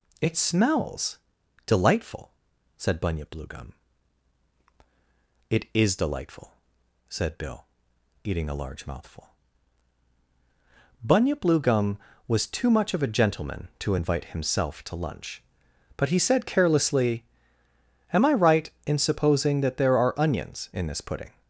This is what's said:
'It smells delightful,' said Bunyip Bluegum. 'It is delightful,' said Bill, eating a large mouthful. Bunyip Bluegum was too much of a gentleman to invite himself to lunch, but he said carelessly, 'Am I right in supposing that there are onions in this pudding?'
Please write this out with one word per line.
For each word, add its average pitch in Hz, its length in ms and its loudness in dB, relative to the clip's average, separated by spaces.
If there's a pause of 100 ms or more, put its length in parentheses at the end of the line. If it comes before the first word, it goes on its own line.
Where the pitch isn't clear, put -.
(180)
'It 160 180 -2
smells - 800 0 (480)
delightful,' 113 680 2 (460)
said 82 220 -2
Bunyip 80 320 -4
Bluegum. - 420 -14 (1800)
'It 110 240 0
is 107 220 2
delightful,' - 600 -6 (520)
said - 300 -4
Bill, 67 280 -10 (580)
eating 82 240 -2
a 73 60 -6
large 67 320 -8
mouthful. - 440 -14 (1700)
Bunyip 226 380 4
Bluegum 117 580 2 (300)
was 110 180 0
too - 240 -2
much 214 240 2
of 160 80 -2
a 131 60 0
gentleman 101 640 -2 (100)
to 101 160 0
invite 85 320 -2
himself 80 580 -4
to - 120 -10
lunch, - 460 -10 (540)
but 135 140 -2
he 180 80 2
said 254 280 0
carelessly, 143 760 2 (880)
'Am 147 120 4
I 302 100 4
right 160 360 4 (160)
in 147 120 0
supposing 147 640 2
that 135 160 -2
there 131 200 4
are 123 200 2
onions 143 560 -2
in 92 140 -2
this 73 160 -6
pudding?' - 300 -8 (180)